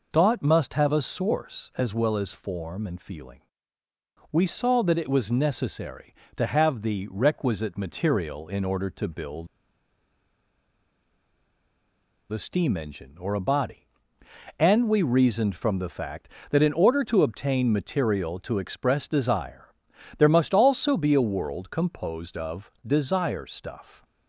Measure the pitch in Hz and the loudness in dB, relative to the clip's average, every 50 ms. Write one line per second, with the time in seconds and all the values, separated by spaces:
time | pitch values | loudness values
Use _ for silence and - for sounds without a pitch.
0 | _ _ - 151 175 214 240 208 - 147 160 165 147 - - 147 147 139 143 156 | _ _ 2 4 4 4 2 2 2 2 4 2 2 0 0 0 2 2 2 0
1 | 135 - - - 185 202 - 85 - - - - - - _ - 127 110 98 113 | -2 -4 -6 -4 -2 0 0 -2 -4 -12 -16 -18 -18 -12 _ -4 -4 -2 0 0
2 | 113 113 107 104 101 90 - - _ 101 90 87 80 82 87 101 110 92 87 87 | 0 0 0 0 -2 -4 -6 -10 _ -6 -6 -6 -6 -8 -6 -6 -6 -6 -8 -10
3 | - - 98 78 67 64 62 - _ _ _ _ _ _ _ _ _ _ _ _ | -10 -10 -10 -10 -10 -14 -18 -20 _ _ _ _ _ _ _ _ _ _ _ _
4 | _ _ _ _ - _ - 160 190 180 - - - 247 254 247 214 170 165 147 | _ _ _ _ -16 _ 0 0 0 0 -2 -2 0 2 2 2 2 2 0 0
5 | - - 135 135 110 95 120 127 147 147 135 - 123 107 - - 95 71 65 - | 0 0 0 0 0 0 0 0 0 0 0 -2 -4 -6 -4 -8 -10 -10 -10 -14
6 | - - _ _ - _ - - 120 - - 151 156 160 139 113 101 110 104 98 | -20 -20 _ _ -20 _ -4 -4 -4 0 2 2 2 2 0 -2 -4 -2 -2 -2
7 | 95 - - 98 120 147 - - - 127 110 90 110 101 - 98 98 - - - | -6 -8 -4 0 0 0 0 0 -2 -2 -2 -2 -4 -6 -4 -6 -6 -6 -4 -2
8 | - 160 135 101 85 76 71 73 80 87 98 101 95 95 95 92 98 95 - - | 0 0 0 0 -2 -4 -8 -10 -10 -6 -4 -4 -2 -2 -2 -2 -2 -6 -4 -6
9 | 110 90 80 - 78 71 73 82 85 - _ _ _ _ _ _ _ _ _ _ | -6 -6 -6 -8 -8 -8 -8 -10 -10 -12 _ _ _ _ _ _ _ _ _ _
10 | _ _ _ _ _ _ _ _ _ _ _ _ _ _ _ _ _ _ _ _ | _ _ _ _ _ _ _ _ _ _ _ _ _ _ _ _ _ _ _ _
11 | _ _ _ _ _ _ _ _ _ _ _ _ _ _ _ _ _ _ _ _ | _ _ _ _ _ _ _ _ _ _ _ _ _ _ _ _ _ _ _ _
12 | _ _ _ _ _ _ 110 107 - - - 180 175 147 98 82 78 76 73 - | _ _ _ _ _ _ -8 -8 -8 -4 -2 0 2 2 0 -2 -4 -8 -10 -14
13 | 73 67 73 85 87 98 104 101 92 131 139 147 127 - - _ _ _ _ _ | -16 -18 -16 -8 -4 -4 -2 -2 0 0 0 0 0 -4 -8 _ _ _ _ _
14 | _ _ _ _ - - - - - - - - 156 175 208 233 247 214 214 214 | _ _ _ _ -20 -20 -20 -20 -20 -20 -2 2 4 4 4 4 4 2 2 2
15 | 180 127 120 131 127 123 104 117 110 101 90 - - 113 98 92 92 90 - - | 4 4 6 6 6 4 4 2 0 0 0 0 -2 0 0 0 -2 -4 -6 -8
16 | 82 71 71 85 _ - - - - - - 147 151 151 147 165 180 226 262 285 | -8 -8 -8 -12 _ -18 -20 -20 -8 0 2 4 4 4 4 4 4 4 4 4
17 | 262 - - 202 156 127 107 - - 143 135 131 127 120 107 104 - - - 147 | 0 2 4 4 4 2 0 -4 -4 -2 0 2 2 2 2 2 0 -2 -2 0
18 | 131 110 104 98 87 80 87 92 - - 120 98 92 - - - - 127 135 147 | 2 2 2 0 0 -4 -6 -8 -4 -2 -2 -2 -2 -4 -10 -2 0 0 0 0
19 | - - - 147 120 123 110 92 69 65 - - - _ _ _ _ _ _ - | -2 -2 -2 0 2 2 0 0 -2 -8 -14 -20 -20 _ _ _ _ _ _ -20
20 | - - - - 151 156 156 170 151 - - 190 240 269 262 - - 285 277 185 | -20 -20 2 4 4 6 6 4 4 4 4 4 4 4 4 2 -2 -2 0 0
21 | 143 151 147 139 123 107 98 92 80 73 71 87 98 - - 160 175 175 - - | 2 2 2 2 2 2 0 -2 -2 -4 -6 -8 -10 -6 -4 -2 -2 -2 -4 -6
22 | - 85 82 82 85 - - 85 80 80 85 98 104 - _ _ - 110 135 151 | -8 -6 -6 -6 -10 -10 -8 -8 -6 -6 -8 -10 -12 -16 _ _ -4 -2 0 0
23 | 139 131 190 185 180 147 101 78 67 - - - - - 71 - - - - - | 0 0 -2 -2 -2 -2 -4 -6 -8 -10 -14 -12 -12 -12 -12 -12 -20 -20 -20 -20
24 | _ _ _ _ _ | _ _ _ _ _